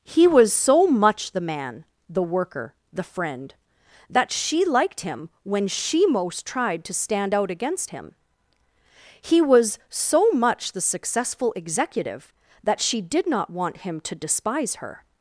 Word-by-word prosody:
He 330 +2 +5
was 240 -10 +7
so 295 +10 +6
much 215 - +3
the 185 - -4
man, 145 -5 -8 0.2
the 185 +2 -1
worker, 180 +1 -5 0.2
the 185 - -6
friend, 150 -8 -8 0.6
that - - +1
she 335 +5 +1
liked 335 +2 +1
him 160 -2 -9
when 200 +1 -2
she 325 - +1
most 180 - -2
tried 230 -11 -3
to 190 - -10
stand 200 +2 -1
out 200 -2 0
against 265 - -4
him; - - -15 1.1
he 330 +1 +4
was 240 -7 +5
so 370 +9 +3
much 240 -3 0
the 185 - -6
successful 230 +6 -1
executive 185 - -4 0.3
that - - 0
she 235 -3 0
did 335 - -2
not 305 -7 -1
want 175 -1 -6
him 175 -4 -8
to - - -8
despise 215 - -1
her. - - -14
210 Hz, 155 wpm, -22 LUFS, 175-275 Hz, 1.1 s, was